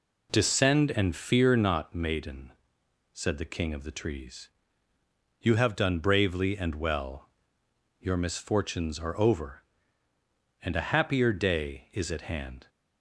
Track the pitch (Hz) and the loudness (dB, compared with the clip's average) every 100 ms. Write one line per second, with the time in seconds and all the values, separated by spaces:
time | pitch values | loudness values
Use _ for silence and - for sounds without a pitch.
0 | _ _ _ 107 92 - 135 147 147 - | _ _ _ 0 2 4 4 4 2 2
1 | 95 80 - 123 127 120 101 82 - 87 | 0 -2 0 4 4 4 4 0 -2 -4
2 | 82 80 71 67 64 _ _ _ _ _ | -2 -4 -6 -14 -16 _ _ _ _ _
3 | _ - 92 76 80 - 85 73 73 - | _ -6 -4 -4 -6 -4 -4 -6 -10 -10
4 | 82 69 64 - - _ _ _ _ _ | -10 -10 -14 -18 -20 _ _ _ _ _
5 | _ _ _ _ 117 110 123 98 98 85 | _ _ _ _ 2 4 2 2 0 2
6 | 92 98 101 90 95 98 85 76 82 73 | 4 4 4 0 -2 -2 -4 -2 -2 -2
7 | 67 67 _ _ _ _ _ _ _ _ | -4 -12 _ _ _ _ _ _ _ _
8 | 92 90 87 - - 104 - - 80 76 | -2 -2 -2 -6 0 0 0 -4 -4 -4
9 | 82 82 110 92 71 - _ _ _ _ | -8 2 2 2 -4 -14 _ _ _ _
10 | _ _ _ _ _ _ - 85 - 151 | _ _ _ _ _ _ -4 -4 0 0
11 | 156 135 120 92 95 82 73 67 _ 104 | 2 2 2 2 2 2 -2 -10 _ -8
12 | 85 78 - 82 67 62 - _ _ _ | -6 -6 -6 -6 -6 -14 -20 _ _ _